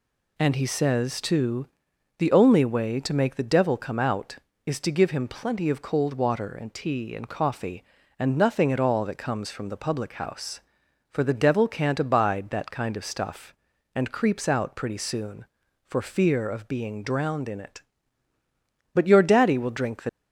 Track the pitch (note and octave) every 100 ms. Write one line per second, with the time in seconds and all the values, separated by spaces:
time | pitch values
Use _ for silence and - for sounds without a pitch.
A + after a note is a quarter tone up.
0 | _ _ _ _ D3+ C3+ C3 - D3 B2
1 | B2 - - E3 B2 A#2+ C3+ _ _ _
2 | _ _ E3 E3+ B3+ G3 B2+ A#2+ A2 B2
3 | - D3 C3 - A#2 D#3+ F3+ B2 - A#2
4 | C3 G2+ - - _ _ - C#3 - D3+
5 | F#3 C#3+ B2 - A#3 A3 D#3+ C3+ - D#3
6 | C#3+ C3 B2 A2+ G2+ - A3 - E3+ C3
7 | A2+ A2 A2+ - D3+ - F#2 F2+ _ _
8 | _ _ C3 C3+ A3 - D3 C3 C3 A2+
9 | G2+ G2+ - A2 G#2 - G2+ G2+ D3+ D3+
10 | A2 - - - - - _ _ _ _
11 | _ - C3+ B2 D3 E3+ A3 - D3 C#3
12 | C3+ A#2+ G#2+ G2 G2 A2 - - A#2 G#2+
13 | - - G2 - - _ _ _ _ C3
14 | B2+ - A3 G3+ - C3 G#2+ - A#2+ G#2
15 | - A#2 G#2 G#2 A#2 _ _ _ _ B2+
16 | - - F3+ C3 G#2+ A2 G#2+ B2+ A2+ G#2+
17 | G#2 C3 D#3 D#3 A#2 G2+ G2 - _ _
18 | _ _ _ _ _ _ _ _ _ F3+
19 | E3 G3 F3+ A3 A#3+ C3 A#2+ A#2 A#2+ A2+
20 | A#2+ _ _